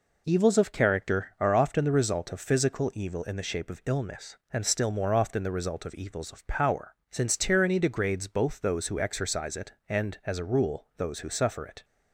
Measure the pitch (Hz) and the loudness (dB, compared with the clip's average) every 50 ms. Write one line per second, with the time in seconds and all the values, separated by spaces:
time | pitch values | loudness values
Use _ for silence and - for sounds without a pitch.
0 | _ _ _ _ _ 156 170 180 202 226 196 214 202 - - - 123 101 98 95 | _ _ _ _ _ 0 2 6 6 6 6 6 2 2 2 2 4 4 4 2
1 | _ - 95 95 - - _ _ 101 101 101 113 139 - - 156 147 147 139 143 | _ 2 0 0 0 -4 _ _ 2 4 4 4 4 2 0 0 0 4 4 2
2 | 123 107 98 87 82 - - - - - 135 131 131 135 - - 139 120 - 107 | 2 2 0 -4 -4 -6 -10 -12 -2 0 2 2 2 0 0 0 -4 -4 -2 -4
3 | 101 90 90 85 - - 98 98 92 - - 85 80 - 90 - _ - 131 143 | -6 -4 -4 -6 -6 -4 -6 -6 -6 -4 -4 -4 -4 -6 -10 -8 _ -2 -2 -2
4 | 123 92 98 - - - - _ _ _ - 120 104 - - - 123 110 104 104 | -2 -6 -10 -12 -16 -18 -20 _ _ _ -6 -4 0 0 0 2 0 0 0 0
5 | 95 98 107 113 110 - - 107 95 95 92 92 87 90 82 85 - 90 - - | 0 4 4 4 2 2 0 -2 -2 -2 -2 -2 -2 -4 -6 -6 -8 -10 -10 -8
6 | 92 98 - 85 80 - - - _ - - - 143 139 95 - - - _ _ | -10 -8 -8 -10 -10 -10 -14 -14 _ -8 -2 0 2 2 2 0 -4 -14 _ _
7 | _ _ - - 123 117 - - - - 185 190 185 185 185 185 170 165 113 - | _ _ -4 -2 0 0 0 -2 2 2 4 4 4 4 2 2 2 0 0 0
8 | 101 98 98 92 98 101 _ 101 117 147 - - - 101 87 85 - - 104 71 | 0 0 0 -2 -4 -4 _ 0 0 0 -2 -2 0 0 0 0 -2 -4 -2 -2
9 | 85 101 - - 95 - - 82 78 78 - 82 - - - _ _ - 104 104 | -2 -2 -2 -4 -4 -2 -2 -4 -4 -6 -8 -8 -10 -12 -16 _ _ -2 -2 -2
10 | 107 104 95 - _ 104 92 90 87 87 120 135 117 78 73 71 _ _ _ - | 0 -2 -6 -8 _ -6 -4 -4 -2 0 2 2 2 2 -2 -6 _ _ _ -4
11 | 92 80 71 - - 78 - - 131 110 - - 73 - - - - _ _ _ | -4 -4 -4 -6 -8 -8 -2 0 0 0 -2 -6 -12 -12 -14 -20 -20 _ _ _
12 | _ _ | _ _